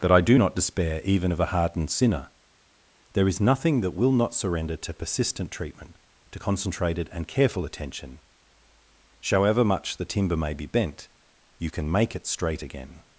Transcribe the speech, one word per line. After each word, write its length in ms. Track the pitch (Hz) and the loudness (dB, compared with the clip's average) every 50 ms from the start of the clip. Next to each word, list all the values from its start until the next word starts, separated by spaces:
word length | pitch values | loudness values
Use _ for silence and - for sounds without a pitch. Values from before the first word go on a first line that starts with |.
That 100 | - 87 | 4 6
I 100 | 90 90 | 6 6
do 180 | 87 110 123 | 8 6 6
not 180 | 139 104 90 - | 6 6 4 2
despair 460 | 92 - - _ - 87 80 80 80 | -2 -4 -2 _ -2 -2 -2 -2 -4
even 280 | - 98 98 92 90 90 | 0 0 2 2 2 0
of 80 | 85 78 | 2 0
a 60 | 85 | 0
hardened 440 | - 92 90 85 85 - 87 80 76 | 0 2 0 0 0 0 -2 -4 -2
sinner. 400 | - - 131 117 90 67 71 - _ _ _ _ _ _ _ _ _ _ _ _ _ _ _ _ | 0 2 2 2 2 0 -6 -12 _ _ _ _ _ _ _ _ _ _ _ _ _ _ _ _
There 140 | - 101 95 | 0 2 2
is 140 | 95 87 - | 2 2 2
nothing 400 | 101 117 135 - - 170 151 127 | 2 2 2 2 2 0 0 2
that 100 | 95 90 | 0 -2
will 220 | 76 87 117 135 | 0 0 2 2
not 200 | 131 120 120 - | 4 2 2 0
surrender 440 | - - - 95 85 82 80 78 80 | -2 -4 -4 -2 -2 -2 -2 -4 -6
to 160 | - - - | -6 -8 -10
persistent 580 | - - - - - - 120 - - - 92 - | -10 -8 -8 -6 -4 -2 -2 -4 -4 -6 -8 -8
treatment, 460 | - - 87 73 - - 73 - - _ _ _ _ _ _ _ | -6 -8 -8 -10 -10 -14 -20 -20 -20 _ _ _ _ _ _ _
to 80 | - | -16
concentrated 720 | - - - 101 95 - 92 - - 92 85 85 87 82 - | -6 -2 -2 -2 0 -2 -4 -2 0 0 0 0 -2 -4 -6
and 160 | - 85 80 | -6 -8 -8
careful 380 | - - 135 139 123 - 95 82 | -4 2 2 2 2 2 -2 -6
attention; 560 | 80 - - 76 69 - - 69 65 64 - _ _ _ _ _ _ _ _ _ _ _ _ _ _ _ _ _ _ _ _ - | -6 -8 -10 -10 -10 -10 -12 -14 -14 -16 -20 _ _ _ _ _ _ _ _ _ _ _ _ _ _ _ _ _ _ _ _ -4
however 420 | - 107 95 98 104 107 117 120 | 0 2 4 4 4 4 4 4
much 320 | 104 95 - - - - | 4 2 0 -2 -8 -6
the 80 | - 90 | -6 -6
timber 320 | - - 104 98 85 85 | -4 0 0 2 2 2
may 160 | 80 78 76 73 | 0 0 -2 -4
be 140 | 69 76 | -6 -8
bent, 420 | 73 - 120 104 78 71 - - _ _ _ _ _ _ _ _ _ _ | -2 0 0 0 0 -4 -12 -20 _ _ _ _ _ _ _ _ _ _
you 140 | _ 85 80 | _ -6 -4
can 200 | - - 78 76 | -4 -2 -2 0
make 240 | 82 101 117 117 - | 2 2 2 0 -2
it 120 | - - | -10 -8
straight 360 | - - - 85 82 80 - | -8 -4 -2 -2 -2 -2 -4
again. 400 | 78 65 - 69 64 69 73 76 - _ _ | -8 -10 -10 -12 -12 -14 -16 -20 -20 _ _